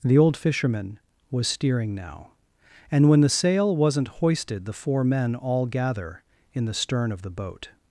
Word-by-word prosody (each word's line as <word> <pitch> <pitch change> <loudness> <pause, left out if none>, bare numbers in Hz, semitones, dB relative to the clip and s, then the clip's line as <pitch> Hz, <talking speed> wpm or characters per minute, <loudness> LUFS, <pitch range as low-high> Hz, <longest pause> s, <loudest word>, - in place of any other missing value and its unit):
The 130 0 +5
old 155 0 +6
fisherman 110 - -2 0.3
was 120 -3 -2
steering 120 -6 -1
now, 85 -7 -13 0.6
and 145 0 +6
when 150 -1 +8
the 145 - +5
sail 190 +6 +2
wasn't 150 -3 +1
hoisted 120 - -2
the 110 - -8
four 135 +3 -2
men 125 -2 0
all 125 0 -2
gather 120 -9 -5 0.3
in 125 -3 -3
the 110 - -5
stern 120 +2 -2
of 95 -4 -9
the 100 - -11
boat. 90 0 -11
125 Hz, 175 wpm, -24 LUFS, 110-145 Hz, 0.6 s, when